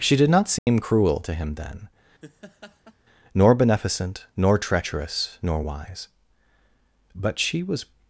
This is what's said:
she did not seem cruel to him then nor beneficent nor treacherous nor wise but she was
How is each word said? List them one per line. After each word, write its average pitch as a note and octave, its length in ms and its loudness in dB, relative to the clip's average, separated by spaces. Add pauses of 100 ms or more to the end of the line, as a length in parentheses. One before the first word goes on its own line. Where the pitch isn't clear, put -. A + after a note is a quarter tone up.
she - 140 2
did C#3+ 160 4
not F#3+ 180 4
seem A#2 300 2
cruel G#2 440 2
to E2 120 -6
him D2+ 220 -6
then - 340 -14 (1500)
nor G#2+ 200 8
beneficent G#2 720 0 (120)
nor F#2+ 200 4
treacherous - 840 -4
nor D#2+ 180 -2
wise D2+ 480 -10 (1040)
but G2 260 -6
she E3+ 240 -4
was F#3 220 -6 (240)